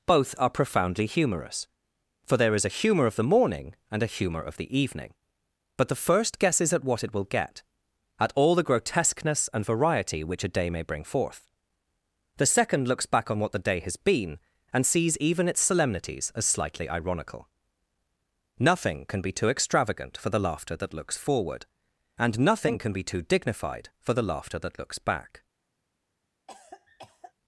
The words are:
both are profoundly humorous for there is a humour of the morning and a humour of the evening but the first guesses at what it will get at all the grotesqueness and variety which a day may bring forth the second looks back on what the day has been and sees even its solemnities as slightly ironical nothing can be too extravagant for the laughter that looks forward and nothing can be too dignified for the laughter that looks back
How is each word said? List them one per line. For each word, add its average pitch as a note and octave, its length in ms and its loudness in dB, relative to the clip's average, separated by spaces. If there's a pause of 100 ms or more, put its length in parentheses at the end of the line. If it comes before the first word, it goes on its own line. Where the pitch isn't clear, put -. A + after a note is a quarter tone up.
both D3+ 320 6
are B2+ 120 4
profoundly G2 560 2
humorous G#2 600 -2 (580)
for C3+ 120 2
there A2+ 180 6
is G2+ 100 2
a G2 100 -2
humour G3 300 4
of A2 100 2
the A2+ 80 0
morning B2+ 520 2 (160)
and G#2+ 100 0
a F#2 120 -2
humour E2 280 -2
of - 160 -10
the E2+ 180 -6
evening B2+ 380 -2 (640)
but B2+ 120 2
the C3+ 120 -2
first G3+ 380 2
guesses F3 340 2
at D3+ 100 0
what B2+ 200 -2
it A2 100 -8
will G2+ 100 0
get - 380 -4 (580)
at A2+ 160 2
all D#3 200 6
the E3+ 100 2
grotesqueness - 880 0
and G#2+ 100 -2
variety A2+ 600 0
which E2+ 200 -4
a G2+ 40 -2
day F2 240 0
may E2+ 100 -4
bring D#2 220 -6
forth - 480 -4 (840)
the C#3+ 100 4
second D#3+ 400 2
looks B2 180 0
back - 240 0
on G#2+ 80 0
what G#2 140 -2
the G#2 80 -4
day F#2 200 0
has F2 160 -6
been G2+ 440 0 (340)
and B2+ 140 2
sees E3+ 320 2
even E3+ 320 0
its - 100 -2
solemnities A2 760 0
as - 120 -2
slightly D#2+ 420 -2
ironical E2 640 -6 (1080)
nothing A2+ 460 2
can - 160 -4
be F#2+ 120 -4
too G#2+ 180 0
extravagant G#2+ 680 -2
for - 140 -6
the G#2+ 100 0
laughter E2 380 -4
that - 160 -10
looks D#2 240 -8
forward F#2 480 -4 (520)
and A#2 220 0
nothing E3+ 380 2
can G#2 160 -4
be F#2+ 100 -4
too - 160 -4
dignified E2 680 -4 (100)
for - 140 -2
the A#2+ 80 0
laughter E2+ 380 -4
that - 180 -10
looks - 200 -12
back - 440 -6 (2000)